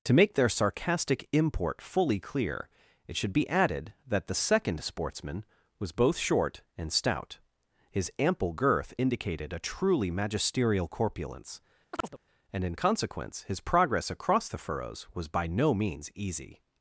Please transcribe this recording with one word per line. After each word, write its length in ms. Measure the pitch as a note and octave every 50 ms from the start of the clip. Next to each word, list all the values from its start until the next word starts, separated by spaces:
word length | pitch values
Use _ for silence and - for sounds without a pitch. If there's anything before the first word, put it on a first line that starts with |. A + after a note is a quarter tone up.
| _
To 80 | - B2+
make 200 | D3+ G3+ G#3+ -
their 160 | - B2 A2+
sarcastic 800 | - - G#2+ G2+ - - - F3+ F3 F3 - - C#3 - - _
import 480 | - D3+ D#3+ D#3 - - F2+ D#2 - -
fully 400 | - - - F#3 F#3 C#3+ G#2+ F#2+
clear, 500 | - - - C#3+ A2+ D#2 B1+ G1+ - _ _ _ _ _ _ _ _
it 80 | - F2
should 180 | - - G2+ F#2+
be 140 | D3+ C3+
added 460 | - D#3 F#3 F#3+ C3 D#2+ C#2+ D2+ - - _ _
that 180 | B2+ A2 F#2+ -
the 80 | - -
second 500 | - - - G#3+ A3 - - E2+ D2 -
sportsman 640 | - - - D#2+ D2 - - - D2 D2 G2+ G#2+ _ _ _ _ _ _
was 140 | _ G#2 E2+
both 260 | - - A#2+ C#3+ E3+
short 460 | - - - E3+ A2 E2 C#2+ - - _ _ _
and 160 | - E2 D#2+
stout; 460 | - - - B2+ F#2+ C#2+ - _ - - _ _ _ _ _ _ _ _ _ _
his 200 | _ G2+ F2+ - -
ample 360 | - C3+ E3+ F#3 _ G2 F2 E2
girth 420 | - B2 C#3 G#2 D2 - - -
indicated 560 | - C3 C3 B2 - - G#2 E2 D2 D2+ D2+
a 80 | E2 E2
truly 500 | - - - - F#3 G3 F#3 C#3 G2+ F2
magisterial 760 | E2+ F#2+ G#2 G#2 G#2+ G2+ - - - C3 B2 A2+ G#2 F#2+ F2
corpulence, 760 | D#2 - - A2+ G#2 - - D#2+ B1+ A#1+ B1 - - - - _ _ _ _ _ _ - - - - - - _ _ _ _ _ _
and 120 | - G2 F#2
in 100 | F2+ E2+
consequence 680 | - - F#3 A3 - - G2+ - - B1 G#1 - - -
his 160 | - G2 -
progress 500 | - - - F3 F3+ C#3+ A2+ G#2+ - -
across 380 | F2 - - - F#3 A3+ - -
the 100 | -
furrows 480 | - - - D#2+ C2+ B1 A#1 A1 - - - -
was 140 | F2+ E2
by 180 | D#2 - F2 E2+
no 300 | E2 E2+ G#2 D3 D#3 A#2+
means 340 | F#2+ G#2+ G2+ D2 C#2+ D2 - _
easy. 480 | - G2+ F#2+ E2 - C2+ - - _ _ _ _ _